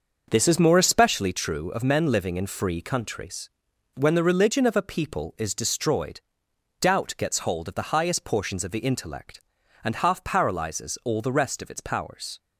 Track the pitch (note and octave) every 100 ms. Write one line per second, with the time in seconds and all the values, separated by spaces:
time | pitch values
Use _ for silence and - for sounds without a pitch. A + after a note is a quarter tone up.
0 | _ _ _ A2+ - E3 E3 F3 - -
1 | A#3 - F#2+ - - D2+ E2+ A2+ C3 D3
2 | E3 A2 F2+ F2 G2 - G2 E2+ - C3
3 | G#2+ - F#2 - - _ _ _ _ -
4 | D3 E3+ E3+ F3+ G#3 C#4 B3 G#3 - -
5 | D3+ - D#2 - G#2+ - G#2+ - D#3+ A#2
6 | C#2+ - _ _ _ _ _ _ F3+ F#3
7 | - - G#2 - - E2 E2 - - D#3
8 | F3 E3+ - A2 - F#2+ F#2 A2 C3 B2
9 | E2 C#2 - - _ _ _ _ - B2
10 | F3 F3+ - F#3+ C#3 F2+ D#2+ - - -
11 | B2 A2 B2 C3+ C3 - - - - A2
12 | D#2+ - - - _